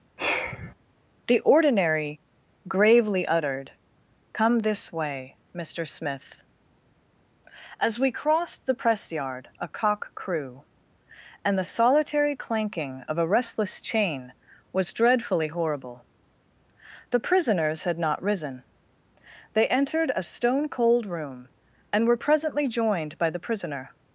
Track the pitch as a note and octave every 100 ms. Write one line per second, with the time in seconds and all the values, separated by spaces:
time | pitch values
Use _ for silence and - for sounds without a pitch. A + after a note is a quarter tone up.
0 | _ - G2+ - - - - - _ _
1 | _ _ - A#3+ - D4 D#4 A3 E3+ D#3
2 | D3+ D3 _ _ _ _ F3 F#3 G#3+ A#3+
3 | G#3+ F#3+ E3+ E3 D3 C3+ C3+ - _ _
4 | _ _ _ - A3 A#3+ G#3+ G#3 - E3
5 | D3+ C3+ C3 _ _ F3 D#3+ - D#3 -
6 | D3+ C#3 - - _ _ _ _ _ _
7 | _ _ _ _ - - - - A3+ A3
8 | C4 - D4+ D#4 F4 - - B3+ A#3 G#3+
9 | - D#3 C3+ B2+ - _ F3+ - G#3 G#3
10 | - - - E3+ C3+ B2+ _ _ _ _
11 | _ - - - G3 F#3+ F3+ - A#3 D4
12 | D4+ D4 D4 C#4 - A3 G#3+ F#3 C#3 C3
13 | - D#3 E3 A3 B3 - G3+ - - A3
14 | F#3+ C3+ B2+ - _ - _ F#3+ F3+ -
15 | A#3 B3+ - F3 D#3 E3 E3 C#3+ C3 B2
16 | _ _ _ _ _ _ _ _ - -
17 | _ B3 - F#4 C#4+ F#3 D#3 D#3+ F3+ E3
18 | D#3+ D3+ G3 G3 D3 C3 _ _ _ _
19 | _ _ - - - A3 A3+ C4 C#4 D#4+
20 | D#4 - F3+ - A#3+ C4+ D4 - A#3 A#3+
21 | G#3 E3+ D3 B2+ B2+ _ _ _ _ G#3+
22 | A#3 A#3+ - D4+ D#4 - C#4+ A#3 A3+ F#3
23 | D3+ - E3 E3+ - A3 E3 C#3 C3 _
24 | _